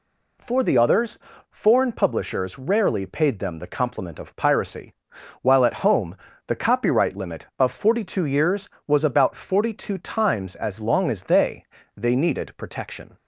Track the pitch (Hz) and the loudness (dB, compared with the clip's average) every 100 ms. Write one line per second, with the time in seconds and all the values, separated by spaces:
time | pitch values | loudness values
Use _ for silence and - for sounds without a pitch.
0 | _ _ _ _ - 254 190 127 120 190 | _ _ _ _ -2 0 2 4 4 2
1 | 233 - - - _ - 208 247 262 - | 0 -8 -20 -20 _ 0 4 4 2 0
2 | 180 113 92 104 92 - 131 208 190 107 | 0 0 -4 -4 -4 -6 -2 0 2 0
3 | 95 - 151 104 95 82 87 - 123 - | -4 0 0 0 -6 -6 -12 -4 -2 -2
4 | 90 82 82 - 147 135 95 - - _ | -8 -8 -12 -2 0 2 -2 -8 -14 _
5 | _ - - - 127 131 120 - 202 160 | _ -20 -20 -2 2 4 4 2 0 0
6 | 87 92 - _ - 117 - 247 185 117 | -2 -10 -20 _ -6 -4 0 0 2 2
7 | 95 95 90 82 - _ 127 - 214 233 | 0 -2 -8 -8 -12 _ -2 2 0 0
8 | 190 - 156 139 160 196 - _ - 143 | -2 -2 0 0 0 -2 -8 _ 0 2
9 | 143 143 131 - - 190 226 214 - 190 | 4 2 2 0 -2 0 0 -6 -6 -6
10 | - - 214 110 95 - 104 98 110 156 | -6 -2 0 0 -4 -6 -6 -4 -2 0
11 | 175 104 - 185 98 - _ - _ - | 0 -4 2 2 2 -4 _ -20 _ -4
12 | 117 123 170 107 82 - 98 - 110 - | 0 2 0 -2 -6 -8 -10 -8 -10 -12
13 | - - | -14 -20